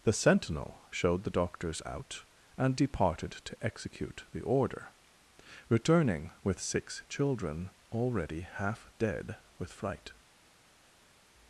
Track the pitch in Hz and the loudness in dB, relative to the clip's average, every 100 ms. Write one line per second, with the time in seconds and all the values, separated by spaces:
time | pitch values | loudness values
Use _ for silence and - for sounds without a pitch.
0 | - 107 151 190 - 76 - - - - | 2 4 6 4 2 -4 -4 -14 -12 2
1 | 87 90 104 90 87 - 85 80 60 65 | 2 4 2 0 0 -2 -6 -4 -8 -10
2 | - - - - - - 131 131 139 - | -10 -14 -16 -20 -20 0 0 2 0 4
3 | 95 82 85 - - - - - - - | 2 2 -8 -10 -14 -6 -6 -6 -12 -8
4 | - - - 80 - 135 113 - - - | -10 -10 -12 -8 0 0 0 -4 -14 -20
5 | _ _ _ - - - - 117 - 170 | _ _ _ -20 -20 -20 2 2 6 6
6 | 139 80 82 - 101 92 - - - - | 6 2 -4 -4 -2 -2 -2 -2 -4 -14
7 | - - 143 123 87 78 92 - - 113 | -10 -2 0 0 -2 -4 -8 -12 -6 -2
8 | 127 113 76 78 92 - 101 113 - - | 0 0 -2 -6 -8 -4 -4 -4 -12 -2
9 | 110 62 - - - - 90 - 98 85 | 0 0 -6 -12 -16 -10 -10 -6 -6 -6
10 | - - - - - - _ - - - | -12 -20 -20 -20 -20 -20 _ -20 -20 -20
11 | - - _ - | -20 -20 _ -20